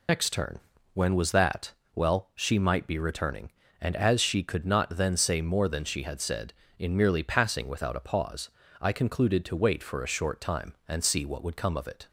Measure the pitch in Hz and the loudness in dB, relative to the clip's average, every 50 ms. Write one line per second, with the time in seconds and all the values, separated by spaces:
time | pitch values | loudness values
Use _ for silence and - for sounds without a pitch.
0 | _ - 165 - - - - - 69 - - - _ _ _ _ _ _ _ 95 | _ 0 0 0 0 -2 -2 -2 -4 -4 -6 -12 _ _ _ _ _ _ _ 2
1 | 90 90 95 90 82 78 - 95 92 80 - - - - - _ _ _ _ - | 2 4 4 4 2 4 4 4 4 4 2 -4 -10 -14 -16 _ _ _ _ 0
2 | 82 80 90 95 - _ _ - - - 117 101 95 90 90 87 - - - 78 | 2 4 2 2 0 _ _ -6 0 2 2 4 4 4 4 2 0 -2 -4 -2
3 | 80 80 78 - - 76 62 50 50 - _ _ _ _ _ _ - 87 82 - | -2 -4 -2 -2 -4 -4 -4 -6 -12 -14 _ _ _ _ _ _ -4 -4 -2 2
4 | 101 110 120 120 - - - 101 90 - - 87 82 95 101 107 - - - 90 | 2 4 4 4 2 2 0 -2 -2 0 -4 -4 0 2 2 2 2 0 -2 0
5 | 95 95 90 - - - 87 82 80 82 90 101 101 90 71 73 76 - - 69 | 0 2 2 2 2 2 2 0 0 0 0 2 2 0 0 -4 -6 -4 -6 -6
6 | 65 76 71 - - - - 55 55 - _ _ _ _ _ - 90 87 90 98 | -6 -6 -6 -6 -4 -4 -4 -6 -6 -12 _ _ _ _ _ -6 -4 0 2 4
7 | 104 101 90 80 - - - 123 117 107 - - 62 65 69 - - 62 - 65 | 4 4 4 2 0 2 2 2 2 2 -2 -6 -6 -8 -6 -6 -4 -4 -6 -6
8 | - - - 98 76 - - - - - _ _ - - - - - 95 107 - | -6 -2 -2 -2 -2 -2 -6 -12 -12 -12 _ _ -20 -20 -16 -4 -2 -2 0 0
9 | 131 113 - - 127 107 95 90 87 - 90 82 104 110 - - - - - 69 | -2 -2 2 2 2 4 4 2 0 -2 -2 2 2 2 2 0 -6 -8 -6 -6
10 | 64 - - - 82 76 - - - - 85 73 - - - _ _ - 78 87 | -4 -4 -4 -2 -2 -2 -4 -4 -4 -4 -4 -4 -4 -8 -16 _ _ -6 -4 0
11 | 90 - - 80 71 69 73 - - 85 82 - - 95 82 71 - - - _ | 0 0 0 0 -2 -2 -6 -6 -6 -6 -6 -2 -2 0 0 -2 -6 -8 -12 _
12 | - _ | -20 _